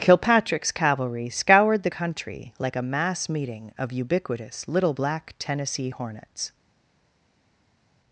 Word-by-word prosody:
Kilpatrick's 190 Hz, -2 st, +5 dB
cavalry 130 Hz, -6 st, 0 dB
scoured 200 Hz, -, +6 dB
the 180 Hz, -, 0 dB
country 170 Hz, -8 st, -7 dB
like 130 Hz, -1 st, -4 dB
a 125 Hz, -, -2 dB
mass 165 Hz, +8 st, -2 dB
meeting 120 Hz, -9 st, -6 dB
of 130 Hz, -2 st, -5 dB
ubiquitous 125 Hz, -3 st, -4 dB
little 180 Hz, 0 st, +2 dB
black 145 Hz, +4 st, -4 dB
Tennessee 140 Hz, -2 st, -3 dB
hornets. 120 Hz, -4 st, -8 dB
140 Hz, 110 wpm, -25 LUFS, 125-175 Hz, -, scoured